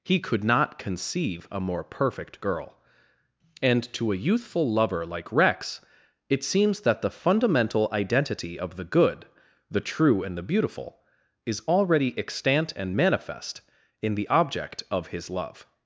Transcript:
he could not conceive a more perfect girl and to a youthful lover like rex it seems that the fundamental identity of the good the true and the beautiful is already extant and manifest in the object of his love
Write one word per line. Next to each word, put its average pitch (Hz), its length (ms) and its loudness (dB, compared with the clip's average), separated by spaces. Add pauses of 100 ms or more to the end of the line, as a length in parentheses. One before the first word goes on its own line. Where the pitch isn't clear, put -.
he 185 160 2
could 104 240 0
not 120 360 2
conceive 95 720 -4
a 98 80 -4
more 90 240 -2
perfect - 580 -4
girl 87 340 -4 (840)
and 123 220 4 (100)
to 110 180 -2
a 98 60 0
youthful 160 540 0
lover 95 340 2
like 85 260 -8
rex 147 480 0 (480)
it 139 160 0
seems 202 380 0
that 113 220 2
the - 80 0
fundamental 160 800 2
identity 104 680 -2
of 87 160 -6
the 90 80 -8
good 117 440 2 (420)
the 104 120 0
true 120 420 2
and 92 120 -6
the 87 80 -6
beautiful - 580 -4 (440)
is 110 220 -4
already 165 500 2
extant 139 600 0
and 95 200 -2
manifest 131 680 -2 (420)
in 110 100 0
the 101 140 -2
object 135 640 0
of 92 160 -2
his 87 240 -8
love 90 340 -8 (220)